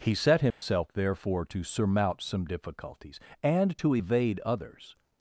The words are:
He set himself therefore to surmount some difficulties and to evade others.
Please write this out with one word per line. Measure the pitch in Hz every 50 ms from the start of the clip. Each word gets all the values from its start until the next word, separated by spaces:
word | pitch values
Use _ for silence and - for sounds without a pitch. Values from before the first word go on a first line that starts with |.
He | - 113 107
set | - - 147 156 165
himself | 139 120 - - - - 107 87 82 - _
therefore | 101 98 98 95 - - 101 92 87 85
to | - - 95 85
surmount | - - - 110 98 98 104 101 95 90 - -
some | - - 98 87
difficulties | 80 92 85 - 85 78 - - - 62 _ - 76 71 - - - - _ -
and | 143 165 180 196 196 165
to | - - 151 135
evade | 117 92 87 117 123 123 117 101 92
others. | - - 120 107 - 113 - - - - - _ _ _ _ _